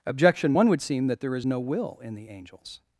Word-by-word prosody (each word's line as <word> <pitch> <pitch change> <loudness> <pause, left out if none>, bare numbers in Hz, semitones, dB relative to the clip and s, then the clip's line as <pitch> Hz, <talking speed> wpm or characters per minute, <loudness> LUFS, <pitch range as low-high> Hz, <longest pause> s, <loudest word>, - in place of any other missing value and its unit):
Objection 155 +2 +3
one: 220 +8 +5
would 170 -8 +2
seem 135 -2 -3
that 125 -2 -2
there 135 -2 -5
is 125 0 -7
no 130 -1 -2
will 130 +5 -6
in 115 -1 -12
the 110 +1 -16
angels. 95 -4 -18
130 Hz, 240 wpm, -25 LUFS, 120-150 Hz, -, one